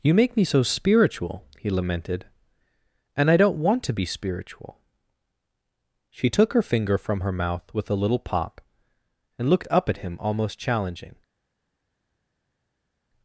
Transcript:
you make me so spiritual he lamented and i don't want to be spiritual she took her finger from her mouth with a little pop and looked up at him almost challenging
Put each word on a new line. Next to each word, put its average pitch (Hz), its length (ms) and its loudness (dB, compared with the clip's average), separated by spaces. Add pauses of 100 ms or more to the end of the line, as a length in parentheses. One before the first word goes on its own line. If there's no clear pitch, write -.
you 151 120 4
make 233 220 4
me 214 80 4
so 143 220 4
spiritual 165 840 0 (120)
he 104 120 -4
lamented 90 560 -2 (920)
and 147 140 4
i 170 60 6
don't 190 220 4
want 202 260 0
to - 80 -2
be 101 120 -2
spiritual - 760 -8 (1300)
she - 200 -2
took 214 240 2
her 226 100 4
finger 101 340 0
from 101 240 -2
her 95 120 -2
mouth 87 420 -4
with 107 160 -4
a 104 40 0
little 104 240 0
pop - 420 -4 (760)
and 123 120 -2
looked 180 220 0
up 180 180 0
at 95 100 -4
him 87 220 -8
almost 107 380 -2
challenging 101 580 -4 (2000)